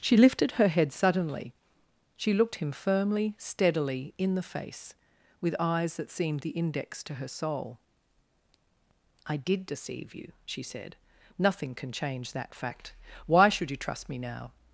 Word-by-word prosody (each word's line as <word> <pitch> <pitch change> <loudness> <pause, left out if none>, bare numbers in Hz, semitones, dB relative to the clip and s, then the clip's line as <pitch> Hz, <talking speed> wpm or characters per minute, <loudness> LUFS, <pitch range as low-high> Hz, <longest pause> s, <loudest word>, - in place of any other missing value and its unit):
She 240 - +5
lifted 255 +3 +8
her 215 -4 +6
head 165 -5 +3
suddenly, 175 -8 +1 0.7
she 215 - +2
looked 225 +3 +3
him 155 -5 -4
firmly, 200 +7 +1
steadily, 150 -6 0
in 190 0 +1
the 185 - -1
face, - - -10 0.5
with 170 -4 -1
eyes 165 0 0
that - - -7
seemed 155 -5 -2
the 160 - -5
index 160 -5 -4
to 150 - -9
her 135 0 -8
soul. 140 -7 -5 1.5
"I 150 - -2
did 190 +7 -1
deceive 145 -6 -9
you," - - -14
she - - -6
said. - - -11 0.4
"Nothing 185 -8 +2
can 125 +1 -9
change 130 -1 -5
that - - -7
fact. - - -9 0.3
Why 180 +5 +10
should 175 -7 0
you 140 - -5
trust - - -7
me 135 - -6
now?" 120 -1 -9
165 Hz, 160 wpm, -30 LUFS, 140-190 Hz, 1.5 s, Why